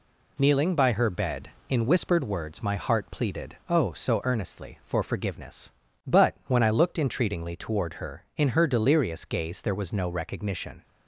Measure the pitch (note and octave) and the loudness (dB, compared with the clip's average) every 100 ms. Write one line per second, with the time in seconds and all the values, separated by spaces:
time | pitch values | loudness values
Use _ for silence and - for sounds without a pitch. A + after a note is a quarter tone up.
0 | _ _ _ - C#3 C#3 E3+ D3 C3 G2+ | _ _ _ 0 4 4 2 4 2 4
1 | A#2 F2 F2 C#2+ - - _ B2 A2+ F3 | 0 0 -2 -4 -10 -20 _ 0 2 2
2 | - F3 A#2+ F#2 D#2 - G#2+ G2+ - A2+ | 2 0 0 -4 -4 -4 -4 -2 0 -2
3 | - - A2+ E2 C#2 - - E3+ G#2 - | -2 -4 -4 -4 -10 -14 0 0 2 -2
4 | - A2 B2 A#2+ F#2+ - - - _ A2 | 0 0 0 -2 -4 -10 -14 -16 _ -2
5 | - G#2+ G2+ D#2 C2+ - - _ _ _ | 0 -2 -4 -6 -12 -14 -16 _ _ _
6 | - F3+ C#3 - - B2+ A2 A2+ F3 - | 2 4 4 0 0 4 4 4 2 2
7 | C#3+ - A2 F2 E2+ E2+ - G#2+ E2 - | -2 0 -2 -2 -6 -8 -2 -2 -2 -6
8 | D#2+ C#2 _ - C#3+ A2+ D#3+ A#2+ A2+ D#3 | -10 -12 _ -2 0 2 2 4 4 4
9 | G2 E2 - F#2+ E2 F2 A2+ G2 F#2 G#2 | 2 -4 -4 -4 -4 -4 -2 -2 -2 -2
10 | F2+ F2 E2 F2+ G2+ F#2 D2+ - _ _ | -2 -2 -6 -6 -4 -4 -8 -12 _ _